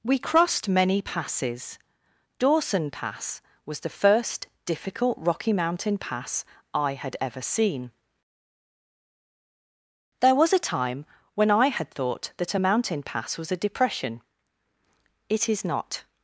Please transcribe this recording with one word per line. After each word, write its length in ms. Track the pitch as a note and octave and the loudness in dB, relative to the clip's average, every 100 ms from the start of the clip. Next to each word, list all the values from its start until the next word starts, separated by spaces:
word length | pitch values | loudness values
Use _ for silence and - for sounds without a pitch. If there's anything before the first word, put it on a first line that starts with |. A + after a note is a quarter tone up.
We 140 | A3+ C4 | 2 0
crossed 500 | - D#4+ E4+ - - | 4 4 4 2 2
many 360 | F#3 F#3 G3 | 2 4 2
passes. 760 | - F3 D3 - B2+ A#2+ - - _ _ _ _ _ _ | 0 -6 -4 -4 -4 -4 -12 -18 _ _ _ _ _ _
Dawson 540 | C4 D#4 - F#3+ D3+ | 2 4 2 0 0
Pass 500 | - A2+ G#2+ - - _ _ | -4 -8 -8 -10 -12 _ _
was 160 | - D3+ | -10 -8
the 80 | D#3+ | -8
first 580 | - G3+ G#3+ A#3 - - _ - | 2 4 4 2 -10 -14 _ -6
difficult 500 | E3 - - B3 - | -4 -6 -2 -2 0
Rocky 360 | E3+ - - | -2 0 0
Mountain 420 | G3+ E3+ F3 G#3+ G3+ | 0 0 -2 -2 -4
pass 480 | - B2 - - - - _ | -4 -8 -6 -10 -10 -20 _
I 180 | D3 C#3+ | -2 -2
had 240 | C#3 C#3 - | -2 -8 -4
ever 220 | B2+ C3 | -4 -4
seen. 500 | - - G#3+ C#3 B2 _ _ _ _ _ _ _ _ _ _ _ _ _ _ _ _ _ _ _ _ _ _ _ | -4 2 2 0 -8 _ _ _ _ _ _ _ _ _ _ _ _ _ _ _ _ _ _ _ _ _ _ _
There 140 | C4 | 4
was 180 | C4 E4 | 6 6
a 140 | F#4 - | 4 2
time 400 | D3+ B2+ C3+ D3 _ _ | -2 -2 -4 -12 _ _
when 180 | - G#3+ | 0 4
I 180 | G#3 C4+ | 4 4
had 200 | B3 D3+ | 0 -6
thought 440 | - B2+ - - - | -2 -2 -2 -8 -6
that 160 | E3+ | -2
a 60 | G3 | 0
mountain 460 | F#3+ A3+ - D3 | 2 2 0 -6
pass 340 | - A#2 - - | -4 -8 -6 -8
was 160 | E3 | -6
a 40 | F3+ | -2
depression. 640 | G#3 - B3+ - A#2+ A2+ _ _ _ _ _ _ _ _ _ _ _ | -2 0 0 0 -6 -8 _ _ _ _ _ _ _ _ _ _ _
It 200 | A3 - | -2 0
is 140 | G#3+ | -2
not. 420 | F3+ C3 - - - _ | -2 -4 -4 -12 -12 _